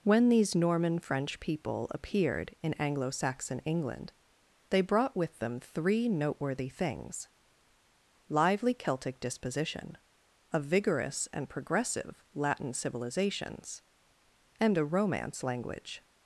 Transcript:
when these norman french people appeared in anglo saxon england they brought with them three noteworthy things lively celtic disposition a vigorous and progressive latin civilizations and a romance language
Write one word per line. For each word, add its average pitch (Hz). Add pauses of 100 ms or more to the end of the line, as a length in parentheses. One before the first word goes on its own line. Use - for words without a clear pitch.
when 226
these 226
norman 170
french 143
people 117
appeared -
in 160
anglo 143
saxon 131
england 156 (580)
they 190
brought 214
with 175
them 117
three 214
noteworthy 143
things 104 (1000)
lively 196
celtic 131
disposition - (540)
a 165
vigorous 147
and 143
progressive - (100)
latin 143
civilizations - (760)
and 214
a 151
romance 156
language - (240)